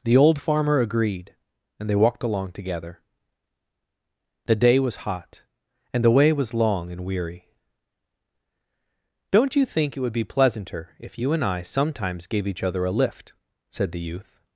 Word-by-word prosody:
The 120 +1 +5
old 145 +2 +6
farmer 150 -2 +2
agreed, 110 -6 -2 0.4
and 105 0 -7
they 105 - +2
walked 115 +4 +3
along 100 -5 -3
together. 85 -3 -8 1.4
The 115 - +4
day 120 +4 +5
was 130 -5 -3
hot, 90 -4 -7 0.5
and 120 - 0
the 115 - +7
way 145 +5 +6
was 135 -6 -3
long 105 -7 0
and 90 +1 -9
weary. 90 -2 -6 1.8
"Don't 255 +9 +4
you 280 -1 +5
think 155 - -2
it - - -7
would 125 -2 -2
be 115 0 -1
pleasanter 105 -9 -1
if - - -15
you 125 +4 -1
and 160 -5 +1
I 90 -2 -2
sometimes 95 - -3
gave 100 -1 -2
each 95 -2 -5
other 90 -1 -1
a 90 - -1
lift?" - - -2 0.4
said - - -3
the 85 - -7
youth. 85 +3 -10
110 Hz, 165 wpm, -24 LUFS, 90-135 Hz, 1.8 s, the